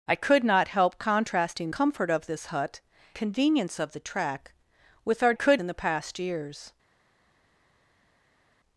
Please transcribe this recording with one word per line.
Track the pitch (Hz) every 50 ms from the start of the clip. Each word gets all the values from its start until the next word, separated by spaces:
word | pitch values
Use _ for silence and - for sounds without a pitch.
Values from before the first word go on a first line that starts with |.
| _
I | - 175
could | - - - 285 285 233
not | 226 196 190 170 -
help | - 208 180 180 -
contrasting | _ - 220 208 214 220 - - 185 170 170 - - 170 160 156
comfort | - 277 294 294 - 202 170
of | 165 156 -
this | - 160 151 - - 175
hut, | 143 139 - - - _ _ _ _ - _ _
convenience | - 226 208 196 254 277 302 311 285 196 170 - -
of | 160 147 -
the | 151
track, | _ - - 202 175 147 135 139 _ - _ _ _ _ _ _ _ _ _ _ _
with | 220 220 - 247
our | 240
could | 233 233 - 285 285 240
in | 175
the | 180 170 -
past | - 180 160 151 - - - -
years. | 180 185 175 160 147 143 143 - - - _ _ _ _ _ _ _ _ _ _ _ _ _ _ _ _ _ _ _ _ _ _ _ _ _ _ _ _ _ _ _ _ _ _ _ _ _ _ _ _ _